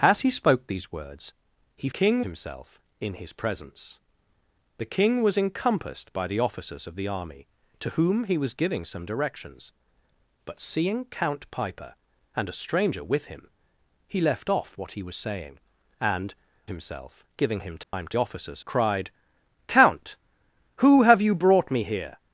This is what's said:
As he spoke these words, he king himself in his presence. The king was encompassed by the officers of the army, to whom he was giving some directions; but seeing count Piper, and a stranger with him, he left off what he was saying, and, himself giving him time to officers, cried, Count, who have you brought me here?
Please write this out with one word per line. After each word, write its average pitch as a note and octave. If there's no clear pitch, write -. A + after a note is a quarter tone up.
As F#3
he E3
spoke C3+
these F#2+
words, D2
he C3+
king A3
himself D2
in G#2
his F2+
presence. -
The A2+
king A#3
was G3+
encompassed G3
by F#2
the G2+
officers -
of E2+
the G2
army, E2
to B2
whom G3
he F#3
was C3+
giving D#3
some F2
directions; G#2
but -
seeing G3+
count C#3+
Piper, F#2
and G2
a -
stranger D#3+
with C3+
him, -
he G3
left D#3
off -
what F#2
he G2+
was F2+
saying, E2
and, G2
himself D2
giving A2
him E2+
time F2+
to -
officers, F#2
cried, G#2
Count, F#3+
who C#4
have A3
you G#3+
brought F#3
me A#2+
here? G2